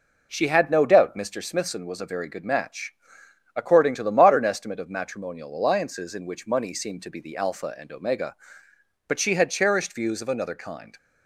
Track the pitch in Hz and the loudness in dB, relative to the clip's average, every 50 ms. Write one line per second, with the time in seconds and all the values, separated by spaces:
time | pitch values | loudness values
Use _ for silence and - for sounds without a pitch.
0 | _ _ _ _ _ _ - - 165 143 156 165 170 - 156 156 147 120 190 185 | _ _ _ _ _ _ -4 -2 -2 4 4 4 4 6 4 4 6 8 8 8
1 | 101 - - 101 101 - - 107 - - - 175 175 - - 104 87 87 92 90 | 8 6 0 -8 -8 -6 -8 -10 -10 -4 -4 -4 -4 -4 -8 -8 -8 -8 -8 -8
2 | 98 87 92 87 85 76 - 95 85 107 135 123 80 - - - - - _ _ | -8 -6 -4 -6 -6 -6 -10 -10 -4 -2 -2 -2 -2 -4 -12 -14 -14 -14 _ _
3 | _ _ - - - - _ _ _ _ _ 120 - - 175 165 147 143 127 - | _ _ -20 -20 -20 -20 _ _ _ _ _ -8 2 6 6 6 6 6 -2 -2
4 | 113 104 104 131 160 196 147 135 117 104 98 - - 110 95 90 87 82 95 95 | -4 0 6 8 8 8 8 6 2 0 -2 -2 -8 -10 -10 -10 -10 -8 -6 -8
5 | 92 - - 104 95 90 87 82 76 71 73 82 101 139 185 202 170 131 - - | -8 -8 -10 -10 -10 -10 -10 -10 -12 -10 -4 0 0 2 2 0 -2 -6 -8 -10
6 | 90 85 101 101 90 90 90 - - 107 117 131 117 95 82 - - 110 92 90 | -10 -10 -10 -10 -10 -10 -10 -10 -6 -2 -2 -2 -2 -4 -8 -8 -8 -8 -10 -10
7 | - 90 85 85 78 78 80 - 98 95 90 - - 76 - - 76 71 73 67 | -12 -14 -14 -14 -14 -12 -6 -4 -4 -4 -4 -4 -8 -10 -10 -10 -16 -16 -16 -8
8 | 82 113 131 107 87 71 - _ - - - - _ _ _ _ _ _ _ _ | -4 -4 -2 -2 -4 -10 -10 _ -20 -20 -20 -20 _ _ _ _ _ _ _ _
9 | _ _ 147 - - 214 190 175 175 - - - 190 202 202 190 170 - - 120 | _ _ -4 -4 -2 -2 0 0 0 0 0 0 0 2 2 0 -2 -6 -6 -4
10 | 113 113 110 104 110 123 131 117 95 85 85 - - 101 82 65 55 53 - _ | -4 -4 -4 -4 -6 -6 -4 -4 -4 -6 -8 -10 -12 -14 -14 -14 -16 -20 -20 _
11 | _ _ _ _ _ | _ _ _ _ _